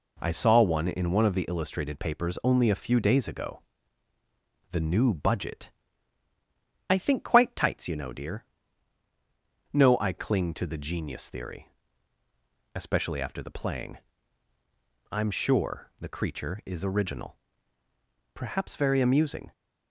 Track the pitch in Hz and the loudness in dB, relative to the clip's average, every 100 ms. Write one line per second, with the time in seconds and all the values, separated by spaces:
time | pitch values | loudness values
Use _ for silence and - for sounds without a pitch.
0 | _ - 87 82 117 113 101 78 87 - | _ -6 -4 0 4 6 6 2 0 -2
1 | 87 95 110 92 - 85 78 - 73 73 | 0 2 2 0 -2 -4 -4 -4 -6 -4
2 | 82 76 85 92 127 127 120 98 - 123 | -6 -4 -4 -2 2 4 2 0 2 2
3 | 104 135 - - 50 - _ _ _ _ | 4 2 0 -6 -8 -10 _ _ _ _
4 | _ _ _ _ _ _ _ 87 80 92 | _ _ _ _ _ _ _ -2 0 2
5 | 127 80 92 110 - - - _ _ _ | 2 2 0 0 -4 -10 -18 _ _ _
6 | _ _ _ _ _ _ _ _ - 190 | _ _ _ _ _ _ _ _ -2 0
7 | - 269 - 240 247 - 104 - - 76 | 2 -2 6 6 6 0 -2 -2 -4 -4
8 | 67 60 71 98 _ _ _ _ _ _ | -4 -6 -6 -8 _ _ _ _ _ _
9 | _ _ _ _ _ _ _ 143 135 123 | _ _ _ _ _ _ _ 4 6 6
10 | 101 90 - 98 87 80 80 76 71 85 | 2 -4 0 0 0 -2 -4 -4 -4 -4
11 | 76 64 - 62 58 50 - _ _ _ | -4 -8 -8 -10 -10 -12 -18 _ _ _
12 | _ _ _ _ _ _ _ 92 - 87 | _ _ _ _ _ _ _ -8 -2 -2
13 | - 73 67 - 65 - 101 69 50 - | 0 -4 -4 -8 -10 -6 -4 -4 -8 -14
14 | _ _ _ _ _ _ _ _ _ _ | _ _ _ _ _ _ _ _ _ _
15 | _ 104 107 - - 123 64 50 - _ | _ -2 -2 -2 2 2 0 -8 -14 _
16 | 85 - 92 - 73 98 - 87 95 98 | -12 -4 -4 -4 -6 -6 -8 -4 -2 0
17 | 95 65 50 _ _ _ _ _ _ _ | -2 -6 -10 _ _ _ _ _ _ _
18 | _ _ _ - 113 - - - 139 135 | _ _ _ -10 -6 -4 -6 -2 2 4
19 | 123 135 151 - - _ _ _ _ | 4 4 2 -4 -12 _ _ _ _